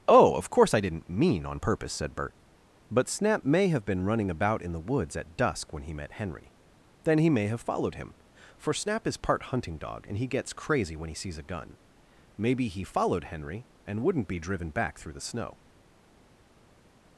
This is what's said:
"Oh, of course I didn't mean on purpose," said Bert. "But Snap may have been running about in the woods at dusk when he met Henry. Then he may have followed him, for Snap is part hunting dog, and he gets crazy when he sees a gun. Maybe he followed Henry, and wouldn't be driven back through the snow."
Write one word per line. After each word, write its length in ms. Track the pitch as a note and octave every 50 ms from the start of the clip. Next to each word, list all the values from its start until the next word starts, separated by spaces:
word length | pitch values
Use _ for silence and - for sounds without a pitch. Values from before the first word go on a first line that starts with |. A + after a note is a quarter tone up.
| _
"Oh, 280 | - G#3+ B3+ G3+ G2 C2+
of 140 | C#2 - -
course 240 | - B3 A3+ - -
I 80 | A2
didn't 280 | G2 F#2 E2 D#2+ - -
mean 360 | F2 G2+ D3+ F#3 B2 D#2+ C#2+
on 140 | C#2+ C#2+ C#2+
purpose," 340 | - A#2 G2+ - - - -
said 220 | - D#2 D2 -
Bert. 200 | - C#2+ C2 - - - - - _ _ - _ - - -
"But 180 | G#2 B2 C3
Snap 360 | - - - G3 G#3+ A3 D#3+ -
may 240 | C3 D3+ F3+ G3+
have 180 | F#3 D#3+ B2 G2+
been 200 | - G2 F#2 F#2
running 260 | G2 A2+ A2+ G#2 F#2+
about 320 | E2+ D#2 G2+ G#2 A2 - -
in 80 | F2
the 80 | E2+ E2
woods 360 | D#2+ G2+ C3+ C3+ F2 D2+ -
at 220 | E2 - - E2
dusk 340 | - B2+ G#2 - - - - -
when 100 | D2+ C#2
he 100 | D#2+ D#2+
met 200 | C#2+ D2 - -
Henry. 420 | - A2 F#2+ C#2 - - - - - _ - - - _ - _ _ -
Then 160 | E3 D#3 D#3
he 100 | D#3 E3+
may 180 | D3 A2 G#2
have 140 | G2+ A2+ A#2+
followed 340 | - - - - C#3+ F#2+ -
him, 200 | - C2 G#1+ - - - - _ - - - -
for 160 | - - D3+ D3
Snap 340 | - - G#3 G#3+ A3+ -
is 100 | D#3+ B2+
part 260 | - - - C3+ - -
hunting 340 | - - B2 - F#2 D#2+
dog, 300 | D2 - A1+ A1 A1+ -
and 100 | - G#2
he 100 | G#2 C3
gets 260 | B2 C#3 B2 - - -
crazy 420 | - - - D#3 C#3 G2 D#2 D#2+
when 140 | D#2 E2 D#2+
he 60 | D#2
sees 220 | - - G2 E2
a 60 | D#2 D2
gun. 340 | - F2+ D#2+ A1+ G1+ - _ _ - _ _ - _ - - - - -
Maybe 320 | - G#2 B2 C3 A#2+ C3 A2
he 140 | F2 G2+ F2+
followed 420 | - - F#3+ A3 G#3+ A2+ F2 D2+
Henry, 420 | - F2 D#2 D2 C#2+ E2+ A2+ B2+ - - - -
and 160 | - G2+ A2
wouldn't 280 | B2 F3+ F#3+ D3 G2+ -
be 100 | F#2 E2+
driven 320 | D#2 F2 G2 E2+ E2+ D#2+
back 280 | D2 A2+ A2 D#2+ -
through 160 | - - E2 C#2+
the 80 | C#2+
snow." 380 | - - - A#2 F#2 - - - - - _ - _ - _ _ _ - - - - _ - _ - _ _ - _ _ - - - - _ - _ - -